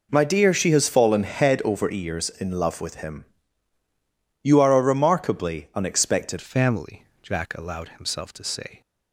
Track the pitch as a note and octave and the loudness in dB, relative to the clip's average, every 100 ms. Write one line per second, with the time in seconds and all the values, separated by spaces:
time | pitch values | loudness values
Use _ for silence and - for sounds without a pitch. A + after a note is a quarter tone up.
0 | _ D3 D3 G3 G3+ E3+ F3 D3+ - C3 | _ 0 2 4 4 4 4 2 4 4
1 | A2+ G#2+ G2 - C#3+ C3 A2+ G2 G2+ G2+ | 4 4 -2 0 2 2 -2 -2 -4 -4
2 | E2+ E2 - - F#2+ F2+ E2 - E2 - | -6 -6 -8 -6 -6 -2 -2 -4 -12 -10
3 | D#2 D2+ - _ _ _ _ _ _ _ | -12 -12 -18 _ _ _ _ _ _ _
4 | _ _ _ _ C#3 D3 C#3 C3 C3 C3+ | _ _ _ _ 4 6 6 4 2 2
5 | D3+ F3+ - G2+ F2 D#2+ - G#2+ F#2 - | 0 0 -2 -4 -6 -8 -8 -6 -4 -4
6 | - F#2 - F2+ - C3 B2+ G#2+ - - | -2 -2 -4 -12 -6 -2 0 -2 -8 -20
7 | _ _ - F#2 E2 - E2 E2 E2 - | _ _ -8 -6 -6 -10 -10 -10 -12 -12
8 | F2+ - E2+ - - - - - _ _ | -10 -8 -10 -12 -10 -10 -12 -18 _ _
9 | _ | _